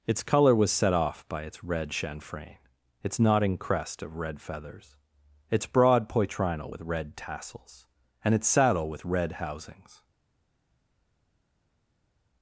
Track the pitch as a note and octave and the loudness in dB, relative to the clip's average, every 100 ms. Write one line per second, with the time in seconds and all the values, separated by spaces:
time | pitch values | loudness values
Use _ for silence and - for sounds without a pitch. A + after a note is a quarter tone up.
0 | - G#2+ - D3 C#3+ A2+ G2+ - G2+ F2+ | -2 -4 2 6 6 6 4 2 2 2
1 | D2+ - _ D#2 D#2 - F2 E2 D2+ - | 0 -4 _ -8 -8 -12 -4 -4 -4 -6
2 | D#2 D2+ - D#2 D2+ - _ _ _ _ | -8 -10 -12 -12 -12 -20 _ _ _ _
3 | G2 - A2 G#2+ G2+ F#2 - F2+ D#2 - | -8 2 4 4 2 -2 -2 -4 -4 -12
4 | E2 D#2+ D#2+ D2 - D2+ D2+ G2+ - _ | -10 -8 -8 -8 -10 -12 -12 -16 -20 _
5 | _ _ _ _ _ A2 - B2+ B2+ B2 | _ _ _ _ _ -4 0 4 6 6
6 | A2 A#2+ G2 - F#2 D#2+ D2 D2 D#2+ E2 | 2 0 0 0 -2 -2 -8 -10 -6 -6
7 | D2+ - - D#2 - - - - _ _ | -6 -12 -10 -10 -12 -18 -20 -20 _ _
8 | _ _ G#2+ G#2+ - - C3 F2+ D#2 D#2 | _ _ 0 0 2 4 4 4 -2 -6
9 | F2 F2+ E2+ - D#2 D2+ - - - - | -2 0 0 -4 -8 -8 -14 -20 -20 -20
10 | _ _ _ _ _ _ _ _ _ _ | _ _ _ _ _ _ _ _ _ _
11 | _ _ _ _ _ _ _ _ _ _ | _ _ _ _ _ _ _ _ _ _
12 | _ _ _ _ | _ _ _ _